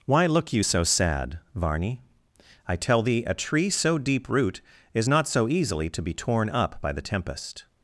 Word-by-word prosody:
Why 145 +6 +5
look 160 -2 +1
you 110 -4 +3
so 90 -3 +3
sad, 80 -4 +2 0.2
Varney? 90 +8 -3 0.7
I 90 - -1
tell 115 +7 +3
thee, 120 0 +1
a - - -1
tree 160 +6 0
so 165 -3 +3
deep 135 -2 -1
root 125 -7 0 0.3
is 115 +3 +1
not 155 +2 +4
so 120 -7 +2
easily 120 - -1
to - - -6
be 85 - -4
torn 110 +4 -1
up - - -2
by 70 - -3
the 70 - -7
tempest." - - -7
115 Hz, 190 wpm, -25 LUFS, 85-140 Hz, 0.7 s, Why